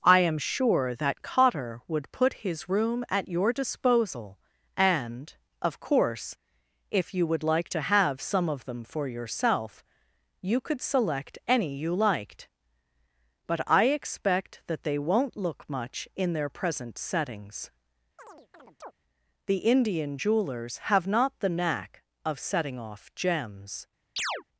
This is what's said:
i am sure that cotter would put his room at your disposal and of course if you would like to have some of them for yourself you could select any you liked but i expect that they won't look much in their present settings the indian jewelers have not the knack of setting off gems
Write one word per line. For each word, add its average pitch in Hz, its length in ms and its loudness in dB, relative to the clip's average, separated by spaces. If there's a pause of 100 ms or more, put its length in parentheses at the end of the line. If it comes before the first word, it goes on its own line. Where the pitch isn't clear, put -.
i 185 180 8
am 160 180 2
sure 147 560 0
that 143 260 -2
cotter 139 680 2
would 151 240 -4
put - 300 0
his 170 260 -6
room 226 440 -2
at 190 160 0
your 190 260 2
disposal 226 840 0 (360)
and 147 600 2 (260)
of - 180 0
course 147 560 0 (540)
if - 240 0
you 180 140 2
would 156 160 0
like 160 260 0
to 156 140 -4
have 160 400 2
some 180 280 0
of 143 160 -4
them 120 180 -6
for 147 240 -6
yourself 120 760 -2 (580)
you 214 200 0
could 277 200 -4
select 170 560 -2 (120)
any 185 260 2
you 156 180 -2
liked 180 540 -2 (960)
but 165 220 -2
i 185 200 6
expect - 800 -2
that 160 160 -4
they 147 140 -2
won't 190 380 0
look 180 340 -6
much 127 460 -6
in 180 160 0
their 151 160 0
present 143 500 -6
settings 113 760 -6 (1700)
the 190 140 2
indian 190 580 2
jewelers 139 640 0 (120)
have 190 160 4
not 233 320 0
the 196 120 0
knack 165 520 -2 (240)
of 151 140 -2
setting 147 400 -4
off 107 340 -12
gems 110 720 -4 (760)